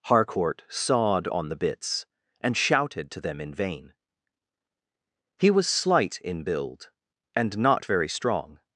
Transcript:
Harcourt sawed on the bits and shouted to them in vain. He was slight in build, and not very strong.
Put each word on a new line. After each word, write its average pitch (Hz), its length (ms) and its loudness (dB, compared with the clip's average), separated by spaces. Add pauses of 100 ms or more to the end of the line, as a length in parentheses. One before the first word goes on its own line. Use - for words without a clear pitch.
Harcourt 101 640 2
sawed 104 600 0
on 80 220 -4
the 80 60 -6
bits - 500 -4 (360)
and 120 140 0
shouted 139 560 0
to - 80 -12
them 76 200 -6
in 76 140 -8
vain. 85 400 -4 (1400)
He 196 120 6
was 196 180 4
slight 156 540 2
in 85 220 -6
build, 71 480 -4 (440)
and 110 240 -2
not 127 280 2
very 85 240 0
strong. 78 500 -4 (160)